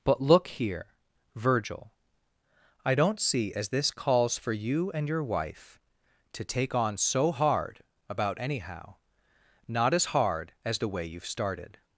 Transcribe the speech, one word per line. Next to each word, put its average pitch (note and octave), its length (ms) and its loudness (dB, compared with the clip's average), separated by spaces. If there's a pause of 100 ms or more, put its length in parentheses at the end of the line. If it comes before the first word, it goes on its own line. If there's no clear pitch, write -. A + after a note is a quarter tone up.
But C#3 180 4
look D#3+ 260 8
here, G2 400 -4 (480)
Virgil, A2+ 560 0 (920)
I C3 120 2
don't F#3 240 2
see A2 340 0
as A#2+ 160 -4
this C#3+ 220 0
calls B2 460 2
for - 160 -4
you C3+ 380 -2
and D3+ 160 -4
your D#3 160 -4
wife E2 560 -6 (540)
to - 100 -8
take B2+ 300 -4
on A2 240 0
so D3 340 0
hard B2+ 520 -2 (260)
about G2+ 300 -2
anyhow G2+ 560 -8 (760)
not A#2 240 2
as F3 140 2
hard F2+ 460 0 (120)
as A2+ 140 -2
the A2+ 100 0
way F#2 160 -2
you've E2 220 -10
started." F2+ 520 -6 (180)